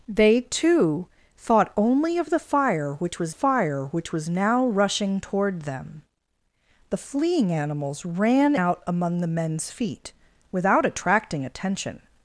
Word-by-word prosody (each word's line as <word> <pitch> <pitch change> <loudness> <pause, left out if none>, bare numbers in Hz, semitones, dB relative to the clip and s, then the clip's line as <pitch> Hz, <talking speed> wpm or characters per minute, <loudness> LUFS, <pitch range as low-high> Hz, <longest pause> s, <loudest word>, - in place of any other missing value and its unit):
They, 215 +2 +5
too, 240 - +2 0.3
thought 215 -5 +3
only 275 +11 +2
of 335 -1 -2
the 335 -2 +2
fire 250 - 0
which 175 +5 -6
was 165 -2 -4
fire 160 - 0
which 165 +5 -6
was 165 0 -4
now 220 +8 +2
rushing 200 -2 +1
toward 200 -4 -2
them. 150 +2 -10 0.9
The - - -2
fleeing 285 - 0
animals 145 -1 -4
ran 240 +11 +3
out 175 -7 0
among 175 0 -1
the 175 - -2
men's 160 -1 -3
feet, 240 - -7 0.4
without 195 - +3
attracting 180 -7 0
attention. 190 +9 -6
195 Hz, 135 wpm, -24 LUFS, 165-245 Hz, 0.9 s, They